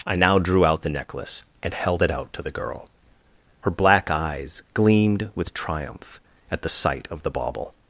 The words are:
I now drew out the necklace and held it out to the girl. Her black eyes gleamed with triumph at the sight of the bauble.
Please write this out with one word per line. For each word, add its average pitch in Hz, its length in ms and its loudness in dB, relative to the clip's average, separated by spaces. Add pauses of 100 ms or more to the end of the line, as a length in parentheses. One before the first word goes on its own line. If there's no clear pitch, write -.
I 98 100 -2
now 92 240 4
drew 90 260 4
out 80 160 2
the 80 80 -4
necklace - 540 -6 (180)
and - 140 -6
held 90 280 -2
it 87 80 4
out - 220 -6
to - 100 -12
the 76 100 -8
girl. - 360 -8 (720)
Her - 80 0
black 95 400 4
eyes 76 520 -4 (120)
gleamed 107 600 4
with - 200 -6
triumph - 680 -8 (300)
at - 100 -4
the - 80 -2
sight - 420 0
of 80 120 -10
the - 80 -2
bauble. 62 440 -6 (160)